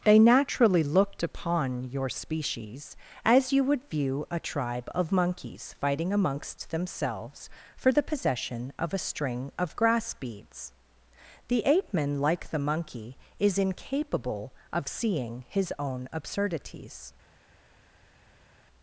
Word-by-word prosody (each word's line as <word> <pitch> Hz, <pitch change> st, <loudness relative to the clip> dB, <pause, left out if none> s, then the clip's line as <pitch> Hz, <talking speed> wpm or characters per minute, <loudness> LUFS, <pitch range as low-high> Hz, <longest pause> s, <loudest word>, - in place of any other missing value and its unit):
They 210 Hz, 0 st, +9 dB
naturally 230 Hz, -, +7 dB
looked 190 Hz, +7 st, +2 dB
upon 155 Hz, -7 st, -1 dB
your 135 Hz, +1 st, -3 dB
species 135 Hz, -5 st, -5 dB, 0.3 s
as 255 Hz, +3 st, +6 dB
you 275 Hz, 0 st, +6 dB
would 285 Hz, 0 st, 0 dB
view 140 Hz, -1 st, -1 dB
a 170 Hz, -, -1 dB
tribe 125 Hz, -5 st, -4 dB
of 180 Hz, -2 st, 0 dB
monkeys 180 Hz, -1 st, -1 dB
fighting 140 Hz, +6 st, 0 dB
amongst 160 Hz, -10 st, -1 dB
themselves 175 Hz, +2 st, -4 dB, 0.3 s
for 260 Hz, -, +5 dB
the 295 Hz, -, +4 dB
possession 130 Hz, -, -3 dB
of 170 Hz, +1 st, -2 dB
a -, -, +2 dB
string 135 Hz, -6 st, -3 dB
of 180 Hz, -3 st, -2 dB
grass 230 Hz, 0 st, +2 dB
beads. 105 Hz, -, -10 dB, 0.8 s
The 245 Hz, -2 st, +3 dB
Apeman 170 Hz, -, +2 dB
like 155 Hz, +5 st, 0 dB
the 155 Hz, -, -1 dB
monkey 140 Hz, -5 st, -4 dB, 0.2 s
is 200 Hz, -1 st, +3 dB
incapable 270 Hz, -, -2 dB, 0.2 s
of -, -, -1 dB
seeing 130 Hz, -, -2 dB
his 195 Hz, -2 st, -1 dB
own 130 Hz, -3 st, -4 dB
absurdities." 160 Hz, -, -5 dB
165 Hz, 120 wpm, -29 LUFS, 135-205 Hz, 0.8 s, They